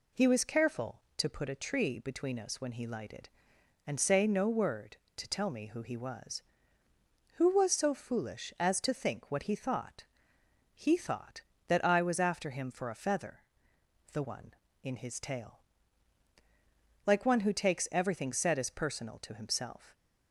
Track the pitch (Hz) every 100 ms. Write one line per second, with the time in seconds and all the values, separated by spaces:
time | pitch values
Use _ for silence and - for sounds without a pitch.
0 | _ - 254 247 - 311 311 - 110 -
1 | _ - 151 - 139 135 - 277 180 113
2 | 135 131 139 120 104 - 131 117 117 113
3 | 107 - - _ _ _ _ _ - 143
4 | - 190 214 196 208 226 185 107 110 -
5 | _ - - - 202 120 107 117 113 120
6 | 127 113 - - _ _ _ _ _ _
7 | _ _ _ - 349 392 370 - 294 277
8 | - 240 120 90 - - 175 190 - 254
9 | - 110 - 143 - - - 185 - -
10 | - _ _ _ _ _ _ _ - 349
11 | - 110 - - _ _ - 175 175 175
12 | 175 170 180 170 156 131 131 - 123 110
13 | 190 196 - - _ _ _ _ _ _
14 | _ 151 135 98 - _ _ _ 139 127
15 | 123 - - 131 107 - _ _ _ _
16 | _ _ _ _ _ _ _ _ _ _
17 | - 202 254 247 202 196 196 170 - 175
18 | 185 175 131 123 180 143 123 - 156 -
19 | 113 - - 107 110 110 120 - - _
20 | _ _ _